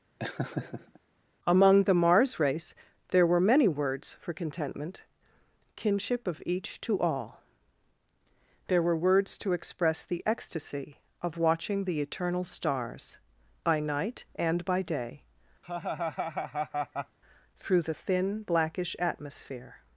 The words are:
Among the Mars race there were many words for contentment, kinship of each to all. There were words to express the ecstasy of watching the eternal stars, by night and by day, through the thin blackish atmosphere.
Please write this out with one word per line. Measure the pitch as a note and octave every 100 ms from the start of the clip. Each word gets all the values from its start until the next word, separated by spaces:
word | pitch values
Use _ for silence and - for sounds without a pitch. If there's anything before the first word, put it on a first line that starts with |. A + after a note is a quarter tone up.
| _ _ - - - - - - - - _ _ _ _ -
Among | F#3 F#3+ G3
the | G3 F3+
Mars | E3+ F3+ C4 -
race | C#3+ D3+ - - - _ _
there | F#3 E3+
were | F3
many | F#3+ C#4+ A3+
words | C#3+ C#3 C3+ - -
for | -
contentment, | D#3+ D#3+ D#3 D3 - D#3 - - _ _ _ _ _ _ -
kinship | G#3+ G3+ - B3 F#3
of | D#3 -
each | F3+ F#3 -
to | - G#3+
all. | F3 C3+ A2+ - _ _ _ _ _ _ _ _ _ _ _ _ -
There | F3+
were | E3+ E3
words | F3+ F#3+ G3 -
to | G3+
express | F3 - - E3 D#3+
the | - E3+ -
ecstasy | A#3 - E3 - C#3+ C#3 - _ _
of | F3 E3+
watching | E3 E3 - G3 F#3
the | D#3
eternal | C#3+ - F3+ F3+
stars, | F3+ - D#3+ C3+ A#2 A#2+ - - _ _ _ _
by | E3+ D#3
night | D3+ C#3+ F#3 - - -
and | E3 F3 E3+
by | F#3
day, | F3+ D3 A#2+ C#3 _ _ _ _ - F3 F3+ D3+ E3+ E3 E3 D#3 D3+ D3+ D3+ D3 C#3+ C#3+ - _ _ - _ _
through | - F3+
the | D#3+
thin | D#3 - F#3 F#3+ G#3+
blackish | G#3 E3+ D#3+ - F3+ -
atmosphere. | F3 - D3 - - B2+ B2+ - _